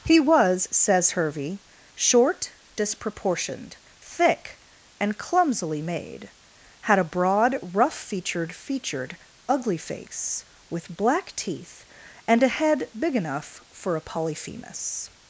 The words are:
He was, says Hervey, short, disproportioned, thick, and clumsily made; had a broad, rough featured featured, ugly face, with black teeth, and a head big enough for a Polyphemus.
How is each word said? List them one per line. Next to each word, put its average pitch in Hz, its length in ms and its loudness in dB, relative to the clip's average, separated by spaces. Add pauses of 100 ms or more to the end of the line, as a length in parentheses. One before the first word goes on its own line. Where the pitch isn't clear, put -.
He 330 160 6
was, 247 500 4
says 180 420 2
Hervey, 156 480 -2 (340)
short, - 580 2 (220)
disproportioned, - 1000 -4 (240)
thick, - 580 0 (400)
and 208 200 -2
clumsily 196 640 0
made; 170 500 -8 (520)
had 196 180 4
a 180 40 2
broad, 196 560 2
rough 196 340 2
featured 170 600 -6
featured, 151 640 -6 (320)
ugly 240 300 0
face, - 680 -10 (260)
with 170 280 -8
black 240 400 0
teeth, - 480 -10 (420)
and 233 160 6
a 254 60 4
head 302 400 2 (100)
big 285 160 0
enough 151 560 -4
for 175 240 -4
a 156 60 -4
Polyphemus. - 1080 -8 (180)